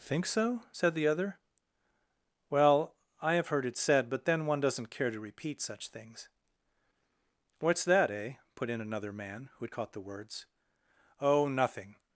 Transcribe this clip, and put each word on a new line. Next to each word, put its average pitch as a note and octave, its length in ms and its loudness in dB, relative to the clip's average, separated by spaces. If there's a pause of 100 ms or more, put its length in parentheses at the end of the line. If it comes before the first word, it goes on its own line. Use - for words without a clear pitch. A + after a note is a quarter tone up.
'Think D#3+ 240 -2
so?' A#3 460 0
said E3+ 240 0
the D3+ 120 2
other. F3+ 320 0 (1080)
'Well, D3 460 6 (260)
I D#3+ 140 2
have E3+ 140 0
heard C#3 180 0
it A#2+ 100 -6
said C3+ 320 4
but C3 160 -4
then D#3+ 220 0
one D3 120 0
doesn't C3+ 280 -2
care B2 240 -4
to A2 80 -8
repeat A2 420 -10
such - 280 -10
things.' A2+ 380 -18 (1300)
'What's E3+ 260 0
that, F3+ 240 4
eh?' G#2 280 -8 (180)
put A#2+ 160 -4
in A#2 100 -4
another G#2+ 320 -6
man, G#2 400 -12
who - 120 -10
had A2+ 100 -10
caught - 220 -8
the G2 140 -12
words. G2+ 380 -12 (760)
'Oh, C#3+ 280 4
nothing. A#2+ 500 -2 (180)